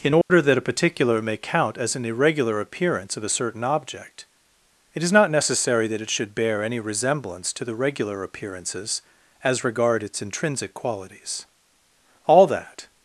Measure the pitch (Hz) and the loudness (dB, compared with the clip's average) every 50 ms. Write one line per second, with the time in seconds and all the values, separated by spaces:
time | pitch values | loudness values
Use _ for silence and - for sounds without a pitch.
0 | - 143 147 165 - - 180 170 147 139 131 123 - - 127 - 175 170 - - | 2 4 4 4 6 6 4 6 6 6 4 4 2 -2 0 2 0 0 2 2
1 | 143 120 113 110 110 110 110 - - - - 170 147 110 113 117 120 110 - 135 | 2 4 4 2 0 -2 -4 -4 -6 -2 0 0 0 0 -2 -4 -4 -4 -4 -4
2 | 117 113 113 117 139 156 160 147 123 113 107 104 101 _ - - 180 175 143 92 | -4 -4 0 2 2 2 4 2 0 0 0 -2 -4 _ -4 -2 -2 0 0 -2
3 | 98 101 - 120 107 101 - - 127 117 101 107 120 127 147 156 127 - - 98 | -4 -8 -10 -8 -4 -4 -2 -2 -2 -4 -4 -4 -2 -2 -2 -2 -4 -8 -14 -14
4 | 101 - _ - - _ _ _ _ _ _ _ _ _ _ _ _ _ _ 156 | -16 -18 _ -20 -20 _ _ _ _ _ _ _ _ _ _ _ _ _ _ -4
5 | 165 175 196 214 214 165 156 151 - - 127 - - 135 123 113 110 107 110 107 | -2 4 4 4 4 6 2 0 2 2 0 0 0 2 2 2 2 0 -2 -6
6 | 110 110 - - 117 101 104 117 113 113 110 104 104 113 123 117 104 110 107 104 | -6 -6 -4 -4 -6 -6 -2 -2 0 0 0 0 -2 -4 -4 -4 -4 -4 -4 -2
7 | 123 131 147 151 120 98 87 90 90 - - - 127 117 110 110 131 143 143 - | 0 0 -2 -2 -4 -8 -10 -8 -8 -10 -8 -6 -8 -8 -4 -2 -2 -2 0 -2
8 | 117 104 101 98 92 85 - - - 101 95 92 87 - - 92 101 110 - - | -4 -4 -4 -6 -8 -10 -10 -10 -10 -10 -10 -8 -10 -8 -8 -8 -6 -6 -8 -8
9 | _ _ _ _ _ _ _ _ - 131 127 117 - 127 110 120 117 120 117 110 | _ _ _ _ _ _ _ _ -2 -2 -2 0 -2 -4 0 2 2 2 2 0
10 | 104 101 - - - 101 - - - 156 139 120 107 95 _ - - 123 110 98 | -2 -6 -8 -8 -8 -8 -6 -4 -4 -4 -4 -4 -8 -10 _ -6 -6 -6 -6 -6
11 | 95 95 101 - - - - - - _ _ _ _ _ _ _ _ _ _ _ | -10 -14 -18 -16 -12 -10 -10 -10 -12 _ _ _ _ _ _ _ _ _ _ _
12 | _ _ _ _ _ - 151 180 196 156 117 87 - - - - - _ _ _ | _ _ _ _ _ 6 8 8 8 8 4 -4 -6 -10 -18 -20 -20 _ _ _